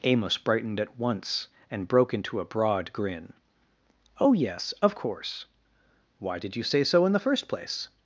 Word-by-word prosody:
Amos 120 -7 +3
brightened 110 -2 0
at 105 +4 -4
once 120 -4 -2 0.2
and 95 -3 -6
broke 125 +2 +5
into 105 -5 -3
a - - -4
broad 105 -5 0
grin. 95 -6 -6 0.9
"Oh 275 -1 +7
yes, - - -1
of 205 0 +5
course. - - -6 0.7
Why 90 -2 -5
did 95 +3 -8
you 115 - -4
say 140 +4 +3
so 175 +6 +6
in 190 - +3
the 205 - +4
first 270 +5 0
place? - - -5
115 Hz, 170 wpm, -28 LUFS, 100-145 Hz, 0.9 s, Oh